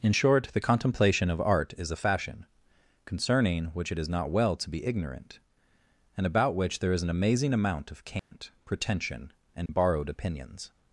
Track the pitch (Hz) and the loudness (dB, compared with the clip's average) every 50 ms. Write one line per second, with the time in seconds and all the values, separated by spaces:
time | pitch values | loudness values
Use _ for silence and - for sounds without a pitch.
0 | - 107 104 - - 135 139 135 - - - 107 - - 120 120 - 131 - - | 4 4 4 4 6 6 6 4 2 0 -4 -2 2 2 2 2 2 -2 2 4
1 | 104 101 95 - - 90 85 80 - 104 98 80 78 - - - 87 80 82 - | 4 4 6 4 2 0 0 0 2 2 2 2 2 -2 -6 -10 -6 -6 -6 -2
2 | - 104 98 90 - - - - 92 _ _ _ _ _ _ _ _ _ _ _ | 0 0 0 0 -4 -8 -12 -14 -18 _ _ _ _ _ _ _ _ _ _ _
3 | _ - 95 87 - - 120 135 123 92 85 82 82 80 78 87 85 - - 80 | _ -8 -6 -4 0 2 2 4 4 2 2 0 -2 -4 -4 -6 -4 -4 -4 -4
4 | 80 78 87 87 82 69 82 107 120 107 85 - - - 73 80 80 123 120 104 | -2 -2 -2 -2 -2 0 0 2 2 2 0 -2 -6 -8 -6 -4 -4 -2 -2 -2
5 | 82 67 65 - - _ - - _ _ _ _ _ _ _ _ _ _ _ _ | -4 -4 -8 -10 -14 _ -20 -20 _ _ _ _ _ _ _ _ _ _ _ _
6 | _ _ _ - 95 90 80 110 123 139 85 92 92 85 - - - 92 92 87 | _ _ _ -2 -2 2 2 4 2 4 2 0 0 -2 -2 -2 0 2 2 2
7 | 87 85 85 87 95 107 120 120 143 143 131 110 104 101 85 73 71 - 78 - | 0 0 0 2 2 2 2 2 2 0 2 2 2 0 0 -2 -6 -10 -16 -16
8 | _ - - 101 _ _ - - - - _ _ _ - 98 - - - 104 82 | _ -10 -10 -10 _ _ -20 -20 -20 -20 _ _ _ -6 -6 -4 -2 -2 -2 -2
9 | - - - 57 64 - _ _ _ _ _ - 85 - 76 90 90 92 82 76 | -2 -6 -8 -10 -12 -16 _ _ _ _ _ -8 -8 -2 0 2 2 4 2 0
10 | 73 69 - - - 90 80 69 65 - - 92 - - _ _ _ _ | -2 -4 -8 -4 -4 -4 -4 -6 -10 -14 -14 -16 -18 -18 _ _ _ _